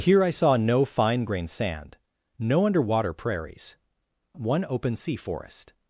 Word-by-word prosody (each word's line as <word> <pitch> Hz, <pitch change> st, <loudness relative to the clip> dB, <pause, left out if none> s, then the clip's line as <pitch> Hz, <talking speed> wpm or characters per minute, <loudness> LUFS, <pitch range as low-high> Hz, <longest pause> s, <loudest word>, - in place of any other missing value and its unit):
Here 190 Hz, +1 st, +6 dB
I 180 Hz, -, +2 dB
saw 155 Hz, -6 st, +5 dB
no 120 Hz, +4 st, +3 dB
fine 120 Hz, -2 st, +1 dB
grained 95 Hz, -6 st, -4 dB
sand, 80 Hz, -, -4 dB, 0.4 s
no 140 Hz, -, +2 dB
underwater 110 Hz, -, +1 dB
prairies, -, -, -5 dB, 0.6 s
one 135 Hz, -, -1 dB
open 125 Hz, -, -3 dB
sea -, -, 0 dB
forest. -, -, -7 dB
120 Hz, 140 wpm, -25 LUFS, 110-155 Hz, 0.6 s, Here